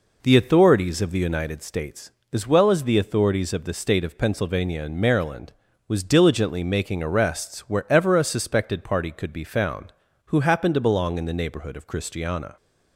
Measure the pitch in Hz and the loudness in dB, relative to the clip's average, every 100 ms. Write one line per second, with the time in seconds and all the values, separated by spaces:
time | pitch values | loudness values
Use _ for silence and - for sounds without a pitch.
0 | _ _ 131 127 - 160 185 120 90 80 | _ _ 4 4 6 6 8 6 2 -2
1 | 95 92 87 80 78 78 - 90 73 - | -2 -2 0 -2 -4 -8 -8 -8 -8 -14
2 | - _ _ 113 110 160 208 185 123 110 | -20 _ _ -6 2 4 4 2 2 0
3 | 95 110 101 95 87 92 85 82 - 98 | 0 0 2 0 -2 -4 -6 -6 0 0
4 | 82 - 110 98 90 92 90 80 76 80 | -2 -2 -2 -2 -2 -2 -2 -4 -6 -2
5 | 113 117 80 64 64 _ _ _ _ 107 | 0 0 -2 -8 -16 _ _ _ _ -4
6 | 92 151 175 120 101 90 87 101 98 92 | 2 4 6 4 -2 -2 0 -2 -2 -6
7 | 80 101 98 82 - - - 104 - 151 | -2 0 0 -4 -12 -16 -4 -4 2 2
8 | 185 180 151 120 - 113 - 95 - 92 | 4 0 0 -4 -2 -2 -2 -8 -4 -4
9 | 85 78 85 76 78 117 95 52 - _ | -4 -8 -10 -10 -6 -2 -2 -4 -14 _
10 | _ _ _ 156 143 180 180 143 117 101 | _ _ _ 0 2 2 0 0 2 2
11 | 87 85 82 85 82 73 73 71 - 85 | 0 -2 -4 -4 -4 -6 -12 -14 -8 -8
12 | - 85 82 87 55 - _ _ _ | -8 -8 -6 -6 -8 -18 _ _ _